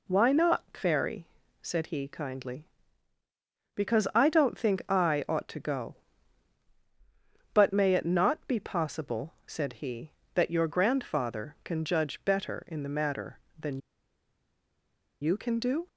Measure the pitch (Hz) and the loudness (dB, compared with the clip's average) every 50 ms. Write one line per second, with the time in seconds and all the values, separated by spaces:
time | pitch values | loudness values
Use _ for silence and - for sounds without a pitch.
0 | _ - 180 190 226 254 277 302 339 349 - - _ _ - - - 180 156 139 | _ 0 2 2 4 4 4 4 4 2 2 0 _ _ -12 -2 0 2 2 2
1 | 143 156 - - 170 _ _ _ _ _ _ _ - - - 165 160 - 165 143 | 0 -2 -6 -8 -12 _ _ _ _ _ _ _ -10 -4 -4 -4 -4 -2 -4 -6
2 | 139 139 - - 156 131 131 135 - 127 127 151 156 _ _ _ _ _ _ _ | -6 -6 -8 -8 -6 -6 -6 -8 -8 -8 -10 -10 -12 _ _ _ _ _ _ _
3 | _ _ _ _ _ _ _ _ _ _ _ _ _ _ _ - 202 - 233 214 | _ _ _ _ _ _ _ _ _ _ _ _ _ _ _ -4 0 2 2 2
4 | 190 - - 226 269 311 - 330 294 240 - - - 214 196 185 - - 190 190 | 2 2 2 4 4 6 6 4 4 4 0 0 0 0 0 0 -2 0 2 2
5 | 175 165 151 147 - - 160 151 - - - 143 - 151 143 131 117 127 - - | 2 2 2 0 0 -2 -2 -2 -4 -6 -12 -8 -4 -4 -4 -4 -6 -8 -12 -16
6 | _ _ _ _ _ _ _ _ _ _ _ _ _ _ _ _ _ _ _ _ | _ _ _ _ _ _ _ _ _ _ _ _ _ _ _ _ _ _ _ _
7 | - _ _ _ _ _ _ _ _ _ _ 214 202 - - 202 196 190 185 175 | -20 _ _ _ _ _ _ _ _ _ _ 6 6 6 6 2 4 4 4 2
8 | - 170 180 175 180 226 311 - - - 247 208 - - - 175 160 147 - - | 2 2 2 4 4 2 2 -2 -4 -4 -4 -4 -4 -4 -2 -2 -2 -2 -4 -8
9 | 139 - 120 110 135 165 _ _ _ - - - 147 131 123 - 156 131 120 113 | -6 -4 -4 -4 -4 -8 _ _ _ -12 -6 -4 -4 -4 -4 -8 -8 -6 -6 -8
10 | 160 - _ _ _ _ _ 180 170 - 170 165 165 156 - 175 185 226 269 269 | -10 -14 _ _ _ _ _ 0 0 2 2 0 0 0 2 2 2 2 2 0
11 | - - - 143 123 117 117 107 107 151 - _ _ - 170 160 160 - 180 160 | -2 -2 -2 -2 -2 -2 -4 -6 -8 -8 -12 _ _ -4 -4 -4 -2 0 0 0
12 | 156 139 - - _ - 196 196 - - 101 - - - 160 151 139 139 143 151 | 0 -2 -6 -4 _ 0 0 0 -2 -6 -8 -8 -8 -8 -8 -6 -6 -4 -2 -2
13 | 151 147 139 113 101 110 - - _ _ _ 160 151 147 135 135 _ _ _ _ | -2 -2 -2 -4 -8 -10 -12 -16 _ _ _ -8 -6 -6 -6 -6 _ _ _ _
14 | _ _ _ _ _ _ _ _ _ _ _ _ _ _ _ _ _ _ _ _ | _ _ _ _ _ _ _ _ _ _ _ _ _ _ _ _ _ _ _ _
15 | _ _ _ _ 143 156 190 208 - 240 233 233 214 247 262 320 349 _ _ | _ _ _ _ -2 -2 -2 -2 -2 -2 -2 0 0 0 -2 -2 -4 _ _